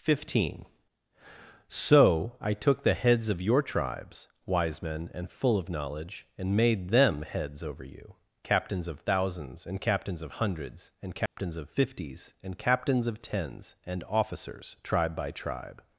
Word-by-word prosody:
Fifteen 140 - +1 1.0
So 80 +8 +7
I 105 0 0
took 125 +6 +2
the - - +4
heads 120 -3 +4
of 100 -5 0
your 115 +10 +4
tribes, 145 - -5 0.2
wise 85 -4 0
men, 80 0 -5
and 90 0 -7
full 120 -3 +2
of 90 - -8
knowledge, 75 +2 -6
and 95 +2 0
made 110 -6 +3
them 115 - +6
heads 75 -1 -6
over - - -7
you, 65 - -16 0.3
captains 90 -3 0
of 80 -4 -7
thousands, 90 -8 -2
and 95 +2 -5
captains 95 -4 -1
of 80 - -9
hundreds, 95 -8 -4
and - - -8
captains 85 -4 -4
of 75 - -8
fifties, 105 - -3
and 95 -1 -8
captains 125 -1 +2
of 110 -1 -4
tens, 85 - -6
and 90 -1 -5
officers, 110 +1 -3
tribe 80 -1 +1
by - - -4
tribe. - - -8
95 Hz, 155 wpm, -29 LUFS, 80-115 Hz, 1.0 s, So